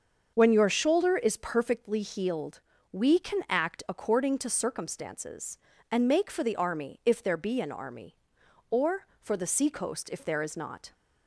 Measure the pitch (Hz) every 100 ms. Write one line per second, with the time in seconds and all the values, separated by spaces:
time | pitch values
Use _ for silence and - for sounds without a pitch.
0 | _ _ _ - 226 214 208 - 311 339
1 | 359 370 220 - - 233 240 233 - 214
2 | 202 - 185 165 147 - _ _ _ 185
3 | 254 349 - 403 - 180 165 - - 185
4 | - 233 277 269 233 - 240 - 165 -
5 | 139 - - - - - _ _ _ 233
6 | 240 311 415 - 233 - 180 160 139 -
7 | 233 233 196 165 202 254 151 123 131 120
8 | 98 _ _ _ _ _ _ 233 302 392
9 | _ _ - 202 175 - 294 - 185 165
10 | - - - 151 156 170 135 - - _
11 | _ _